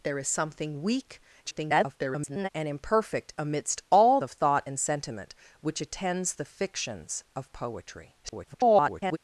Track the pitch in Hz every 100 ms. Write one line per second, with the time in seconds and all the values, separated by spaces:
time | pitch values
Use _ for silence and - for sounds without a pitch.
0 | 156 143 139 - 151 - 151 143 180 262
1 | - - _ _ - - 156 147 - -
2 | 139 147 147 143 196 156 151 143 - 220
3 | 214 131 - - 151 147 - - _ 185
4 | 233 269 131 - 151 143 143 135 - 147
5 | 143 107 90 - - _ 151 156 156 -
6 | 185 180 180 - 143 - 196 - - 98
7 | 76 - _ - - - 123 104 - 87
8 | 80 _ - 107 85 - 240 208 143 87
9 | 190 160